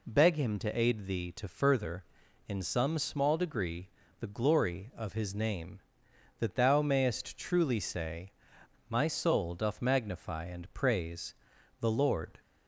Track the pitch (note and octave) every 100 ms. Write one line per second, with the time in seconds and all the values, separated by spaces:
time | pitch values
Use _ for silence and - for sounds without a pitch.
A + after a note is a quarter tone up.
0 | - A2 E3 D#3 B2 G#2 A2 A#2+ A#2+ A2+
1 | G2 F#2 F2 - F#2+ - C#3 B2+ F2 F2
2 | - _ _ _ - G2 F2+ B2+ C#3 D#3+
3 | - C#3+ C#3 D#3+ F3 C3 F2+ E2+ F2+ _
4 | _ _ G#2+ G#2 B2+ D#3+ G2 F2 G#2+ -
5 | G#2 A2+ G#2 G2+ A2 F#2+ E2+ F#2+ _ _
6 | _ _ - _ A2 - B2+ D3 D3+ C3+
7 | C3 - - - - F3 D#3 A#2 - F2+
8 | D#2+ E2 F#2+ _ _ - - _ _ A#2
9 | D#3 - E3+ B2 E2+ F2 G#2+ - B2 C3
10 | G#2+ F2+ - D#2+ F2 F2 F2+ - C3 G#2
11 | E2 E2+ - - _ _ _ _ A#2 A2+
12 | C#3+ F#2 E2 - _ _